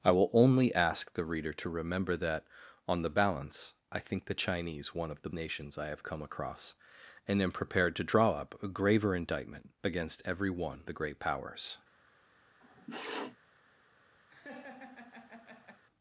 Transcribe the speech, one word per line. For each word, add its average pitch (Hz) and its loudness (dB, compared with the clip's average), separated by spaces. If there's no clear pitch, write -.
I 95 8
will 92 6
only 127 8
ask 85 2
the 87 -2
reader 80 -4
to - -6
remember 85 -2
that, 80 -2
on 87 0
the 82 0
balance, 78 0
I - -4
think - -4
the - -6
Chinese 85 -4
one 82 -4
of 73 -10
the 80 -8
nations 80 -8
I 76 -6
have 73 -8
come 78 -8
across, - -8
and 101 2
am 90 2
prepared 90 0
to 87 -2
draw 110 6
up 73 -6
a 101 -8
graver 101 4
indictment 78 -6
against 85 -4
every 95 -2
one 78 -6
the - -10
Great 76 -6
Powers. - -4